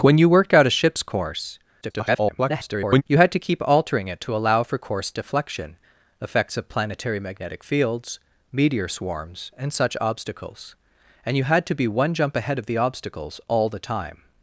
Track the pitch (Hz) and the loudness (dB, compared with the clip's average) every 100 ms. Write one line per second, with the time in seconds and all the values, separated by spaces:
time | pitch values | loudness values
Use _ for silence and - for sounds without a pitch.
0 | 139 156 170 180 190 165 131 - 160 - | 8 8 8 6 6 6 6 4 0 0
1 | - 101 80 - - - _ _ 110 107 | -6 -4 -4 -8 -12 -16 _ _ -10 -6
2 | - - 104 - 131 147 - 104 98 127 | -2 0 0 0 -2 -2 -4 -4 2 2
3 | - 147 180 175 - 170 - 147 - 120 | 4 4 4 2 -2 -2 4 2 2 -4
4 | 95 87 - 110 110 113 120 131 - 101 | -4 -8 -6 -2 2 2 0 -6 -4 -6
5 | - - - 139 147 - 80 82 _ _ | -4 -8 -4 -4 -4 -10 -10 -14 _ _
6 | _ _ 107 120 107 - - 120 107 107 | _ _ -2 0 0 -6 -6 -4 -4 -4
7 | 123 104 98 95 87 90 - 143 123 120 | -6 -4 -6 -10 -12 -12 -2 0 0 -2
8 | - - _ _ _ 127 147 123 90 - | -8 -16 _ _ _ 0 2 2 -4 -6
9 | 92 80 80 90 - - 143 - 123 - | -6 -6 -8 -14 -18 -8 -4 0 -2 0
10 | 110 113 - - 85 - - _ _ _ | -4 -4 -8 -10 -14 -14 -20 _ _ _
11 | _ _ - 139 131 165 170 139 120 107 | _ _ -4 -2 2 2 2 -2 0 0
12 | 151 160 143 135 113 135 110 113 127 - | 0 0 0 0 -2 -4 -2 0 -2 -2
13 | 101 - 76 - - 117 110 107 - 110 | -12 -10 -10 -12 -2 0 0 -4 -6 -6
14 | 80 78 _ _ | -6 -14 _ _